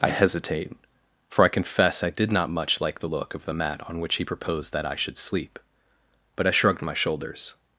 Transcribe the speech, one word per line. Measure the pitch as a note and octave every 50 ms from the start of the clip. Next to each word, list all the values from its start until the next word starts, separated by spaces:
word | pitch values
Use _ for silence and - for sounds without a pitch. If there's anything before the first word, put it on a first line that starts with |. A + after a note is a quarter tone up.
| -
I | -
hesitate, | - - G2+ F2+ - E2+ - - D#2+ D#2 F#2 - - _ _ _ _ _ _ _ _ _ _ _
for | - - -
I |
confess | - - - F2+ - - - F#2+ F2 - - -
I | F2
did | E2+ - G#2+ G#2+
not | G#2+ F#2+ F2 -
much | E2+ E2 D#2 - - -
like | E2+ D#2 - -
the | -
look | E2 D#2+ D2 - - -
of | D2+ -
the | -
mat | D#2 E2 D#2+ D#2 D2+ - - -
on | E2 E2
which | E2+ D#2+ -
he | -
proposed | F2 - F2 - - - E2 D#2 C#2+ -
that | - D#2 D2+
I | C#2+ C#2
should | - - - -
sleep; | - - - G#2 F2+ C#2 - _ - _ _ _ _ _ _ _ _ _ _ _ _ _ _ _
but | - F#2
I | F#2+
shrugged | F2+ - - G2+ F2+ -
my | F2 D#2+ D2+
shoulders. | - - F2 D#2+ D2 - - - - - - - _ _ _ _